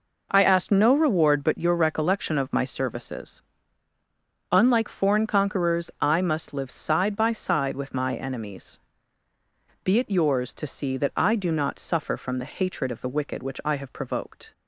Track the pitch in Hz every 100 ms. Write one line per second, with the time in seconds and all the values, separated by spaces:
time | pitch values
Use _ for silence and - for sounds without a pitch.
0 | _ _ _ 196 196 185 - 196 220 294
1 | 311 185 151 147 147 - 170 170 160 -
2 | 156 196 - 151 131 123 131 - 131 -
3 | - 64 - - _ _ _ _ _ _
4 | _ _ _ _ _ 185 240 233 220 -
5 | 196 208 220 202 196 185 175 170 170 _
6 | 143 165 185 156 - 139 135 - - 160
7 | 202 208 226 220 - 165 139 135 135 131
8 | 131 127 135 127 107 98 - - _ _
9 | _ _ _ _ _ _ _ _ - 208
10 | 254 190 156 131 127 - 147 - 135 131
11 | 139 - 170 226 180 156 143 - - 165
12 | - 123 - 127 131 - 185 - 127 117
13 | 139 143 147 - 131 - 151 139 135 -
14 | 131 123 - - - _